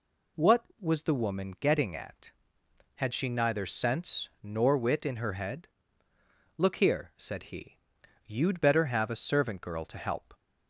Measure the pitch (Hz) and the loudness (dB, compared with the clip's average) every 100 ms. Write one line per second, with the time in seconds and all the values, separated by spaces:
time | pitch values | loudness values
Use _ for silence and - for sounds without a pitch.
0 | _ _ _ - 165 240 _ _ 170 160 | _ _ _ 2 4 4 _ _ -2 0
1 | - 139 107 98 95 95 139 156 110 85 | 0 0 0 -2 -6 -2 2 2 0 -6
2 | - - - _ _ _ _ _ _ - | -12 -16 -20 _ _ _ _ _ _ -6
3 | 127 - 127 120 117 104 95 - 120 139 | -4 -2 -4 0 0 0 0 0 0 -2
4 | - - - _ 104 110 123 143 117 151 | -4 -6 -8 _ -8 2 2 4 2 0
5 | 147 117 113 95 98 143 - _ _ _ | -2 -4 -6 -4 -6 -8 -14 _ _ _
6 | _ _ _ _ _ - 185 - 185 92 | _ _ _ _ _ 0 0 4 2 2
7 | - _ - 95 - 85 - _ _ _ | -6 _ -8 -8 -8 -12 -14 _ _ _
8 | _ _ - 107 175 180 143 151 151 120 | _ _ -10 0 0 4 4 4 2 0
9 | 110 113 - 143 127 95 90 82 80 95 | 0 -2 0 0 0 -4 -6 -6 -6 -6
10 | 107 - _ - _ _ | -4 -4 _ -20 _ _